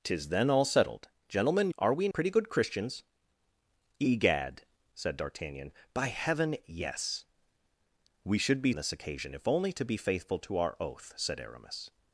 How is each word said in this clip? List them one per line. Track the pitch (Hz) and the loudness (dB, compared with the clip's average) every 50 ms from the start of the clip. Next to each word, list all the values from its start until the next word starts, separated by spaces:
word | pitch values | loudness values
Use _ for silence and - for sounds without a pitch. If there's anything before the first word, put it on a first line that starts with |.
| _ | _
"'Tis | - 90 80 73 73 | -2 -2 -2 -2 0
then | 85 95 120 139 | 2 2 4 6
all | 139 135 139 | 6 4 4
settled. | - - 131 - - 110 104 - - _ _ _ _ | 6 6 4 4 4 0 -10 -14 -20 _ _ _ _
Gentlemen; | - 98 104 139 175 196 202 190 165 - | 0 2 2 4 4 4 2 0 0 2
are | - 107 135 | 2 2 4
we | 165 196 202 - | 2 0 0 0
pretty | - 160 190 | 0 -2 2
good | 185 226 214 | 2 2 2
Christians?" | 220 - - 110 - - 101 101 127 - - _ _ _ _ _ _ _ _ _ _ _ _ _ _ _ _ _ _ _ _ | 4 2 2 2 2 0 -4 -4 -4 -6 -10 _ _ _ _ _ _ _ _ _ _ _ _ _ _ _ _ _ _ _ _
"Egad!" | 147 131 123 110 104 92 78 71 67 65 69 - - _ _ _ _ _ _ | 2 4 4 6 6 4 4 4 0 -4 -8 -14 -20 _ _ _ _ _ _
said | - - 87 73 | -6 -4 -4 -2
D'Artagnan, | 69 78 71 _ - 82 76 71 69 69 - - - - _ | -2 -6 -6 _ -8 -8 -8 -8 -10 -12 -12 -14 -18 -20 _
"by | _ 127 135 | _ -2 -2
Heaven! | 135 - - - 160 165 151 160 156 151 - _ | -2 -4 -4 -2 -2 0 2 0 0 0 -4 _
yes." | - 82 80 - 69 - - - - - - - _ _ _ _ _ _ _ _ _ _ _ _ _ _ _ _ _ _ _ _ | -12 -8 -6 -4 -4 -4 -6 -6 -6 -6 -8 -10 _ _ _ _ _ _ _ _ _ _ _ _ _ _ _ _ _ _ _ _
"We | 90 104 | 0 0
should | 104 - - 139 135 | 2 2 2 0 2
be | 131 131 120 | 2 0 0
this | 73 73 - | 0 -4 -6
occasion, | - - - 78 73 69 - 71 69 | -8 -6 -8 -8 -8 -8 -8 -10 -10
if | 69 - | -4 0
only | - 139 175 190 196 - | 0 2 2 0 -2 -4
to | - - | -4 -4
be | 113 113 | -4 -4
faithful | 101 - 104 92 90 - - 95 87 | -2 0 -2 -2 -2 -2 -4 -6 -6
to | - - 101 87 | -4 -4 0 0
our | 85 82 - _ | 0 0 -2 _
oath," | 82 73 - - - - - | -6 -6 -6 -12 -18 -18 -10
said | - - - - - | -8 -6 -6 -6 -8
Aramis. | 60 57 60 60 57 - - - - - _ _ _ _ | -10 -14 -14 -16 -14 -14 -14 -14 -14 -16 _ _ _ _